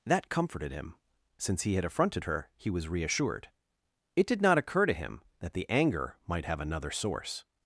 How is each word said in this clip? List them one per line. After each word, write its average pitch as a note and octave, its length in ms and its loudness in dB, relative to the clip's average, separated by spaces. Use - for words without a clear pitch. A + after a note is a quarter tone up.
That E3+ 240 2
comforted E2+ 420 -2
him; D2 240 -10
since - 260 -2
he G2+ 120 2
had F2+ 100 2
affronted D#3 400 0
her, D2+ 320 -4
he - 120 -4
was F2 180 -2
reassured. E2+ 640 -2
It - 120 4
did G#3+ 140 0
not F#3+ 160 6
occur F3+ 280 2
to C3+ 80 0
him D2 280 -6
that F2 140 -8
the - 160 -4
anger A2 480 2
might E2+ 180 -2
have D#2+ 140 -2
another D2+ 320 -4
source. - 540 -4